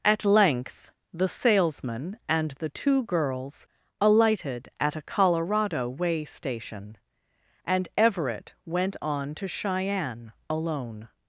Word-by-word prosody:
At 210 0 +4
length 195 -12 +3 0.2
the 180 +2 +1
salesman 170 - +1
and 155 -1 +1
the 155 +4 -6
two 270 - +1
girls 140 - -3 0.3
alighted 210 - +3
at 150 +1 +1
a 155 - -6
Colorado 180 -5 +1
way 160 +4 -2
station, 110 -6 -8 0.7
and 185 +1 +1
Everett 175 - +1
went 180 +3 -1
on 145 -1 -3
to 195 +4 -6
Cheyenne 185 - -3 0.2
alone. 140 -9 -4
160 Hz, 110 wpm, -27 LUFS, 135-195 Hz, 0.7 s, At